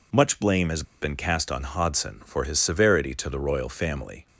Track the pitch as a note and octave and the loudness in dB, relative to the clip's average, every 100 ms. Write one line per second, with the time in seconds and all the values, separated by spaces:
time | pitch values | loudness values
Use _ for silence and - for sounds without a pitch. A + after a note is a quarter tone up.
0 | _ A#2+ C#3+ - G2+ F#2+ E2+ D#2+ D2 _ | _ 2 2 2 2 4 2 -2 -6 _
1 | D2+ C#2+ F2+ E2 - C2 C2+ F2+ E2+ D2+ | -6 -4 -2 -2 -2 -6 -6 -2 0 0
2 | - G1+ - - C#2 E2 - E2 G#2+ F2 | -6 -10 -6 -4 -2 0 0 4 6 6
3 | C2+ B1+ C#2 C2+ C#2+ C#2+ A#1+ - E2 C#2+ | 2 -6 -6 -4 -2 -2 -4 -6 -4 -4
4 | G1+ G1+ _ | -8 -16 _